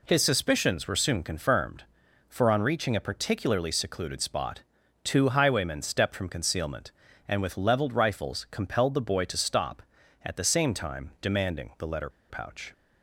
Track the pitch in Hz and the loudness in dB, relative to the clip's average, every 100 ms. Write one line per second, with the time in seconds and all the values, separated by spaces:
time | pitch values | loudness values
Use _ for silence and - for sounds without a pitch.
0 | - 165 - - - 262 139 85 - 95 | 2 2 4 2 2 2 2 0 -2 0
1 | - 107 - 80 - 113 62 - - _ | 2 0 -2 -2 2 2 2 -8 -20 _
2 | _ _ _ - 117 107 110 165 - 104 | _ _ _ 2 4 6 2 0 0 0
3 | - 98 - 226 135 98 82 - - - | -2 -6 -2 0 2 2 2 -2 -4 -6
4 | 78 69 - 76 64 - _ _ _ _ | -8 -4 -4 -4 -6 -8 _ _ _ _
5 | - 143 135 139 143 117 87 73 - - | 0 4 4 4 4 4 0 -4 -4 2
6 | 107 - 92 87 - 92 78 64 - _ | 2 0 -8 -4 -2 -2 -4 -6 -14 _
7 | _ - - 101 95 - 101 127 147 117 | _ -20 -4 -2 0 0 0 2 2 2
8 | 110 95 69 64 - - 95 - 131 139 | 2 0 -6 -8 -10 -8 -2 2 2 0
9 | 110 95 90 90 - 110 71 60 - _ | 0 0 0 -4 -2 -2 -2 -10 -20 _
10 | _ _ - 85 87 170 151 95 76 67 | _ _ -10 -4 0 2 2 -2 -6 -8
11 | 67 - 98 101 95 76 58 - 80 80 | -12 -6 -2 0 0 -4 -8 -10 -6 -4
12 | 73 _ _ - - - - _ _ _ | -6 _ _ -12 -12 -14 -18 _ _ _